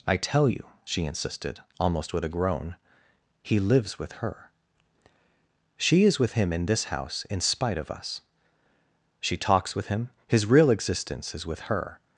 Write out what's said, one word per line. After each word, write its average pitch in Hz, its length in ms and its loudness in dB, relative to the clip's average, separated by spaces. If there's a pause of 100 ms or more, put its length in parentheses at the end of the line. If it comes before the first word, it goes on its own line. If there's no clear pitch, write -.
"I 95 100 4
tell 143 320 2
you," - 180 0 (200)
she 87 200 -2
insisted, - 560 -6 (180)
almost 85 340 0
with 82 120 -2
a 80 40 -4
groan, 87 480 -2 (680)
"he 110 160 0
lives 101 400 2
with - 140 -10
her. - 380 -10 (1300)
She 185 280 4
is 202 140 4
with 123 140 2
him 95 200 2
in 87 140 0
this 110 180 0
house 67 440 -8
in 95 120 -4
spite 104 380 -2
of - 120 -8
us; - 300 -10 (1000)
she - 180 -4
talks - 380 2
with 104 120 -4
him; 113 240 -4 (180)
his 107 180 4
real 139 240 8
existence - 640 -4
is 80 100 -10
with 80 180 -6
her. - 380 -4 (160)